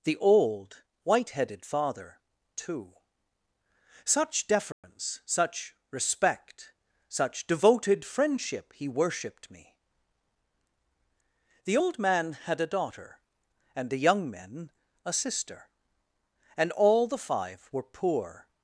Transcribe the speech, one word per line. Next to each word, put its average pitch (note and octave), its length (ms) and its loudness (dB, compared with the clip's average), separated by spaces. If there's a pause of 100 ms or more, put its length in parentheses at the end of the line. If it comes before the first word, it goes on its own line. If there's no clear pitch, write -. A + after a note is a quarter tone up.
The D#3 140 -2
old, A#2+ 640 4 (220)
white A3+ 280 2
headed G#2+ 320 -4
father, C3+ 580 -4 (340)
too A2 380 -8 (1080)
such - 440 0
deference - 800 -4
such - 480 -2 (160)
respect - 840 -2 (340)
such - 380 -2
devoted G3 580 4
friendship C4 720 -4
he C#3+ 140 -8
worshipped C3+ 640 -2
me! E2+ 260 -20 (1900)
The G3 120 2
old F4 240 0
man F3+ 320 2
had D3+ 300 -4
a E3 60 0
daughter, C#3+ 520 -6 (560)
and B2+ 140 -6
the C3 100 -2
young E3+ 300 2
men G#2 420 -14 (340)
a F3 60 -6
sister; - 580 -6 (880)
and E3 160 -2
all G#3+ 360 4
the C4 100 -6
five F#2+ 560 -6
were C3 100 -4
poor. B2+ 640 -4 (160)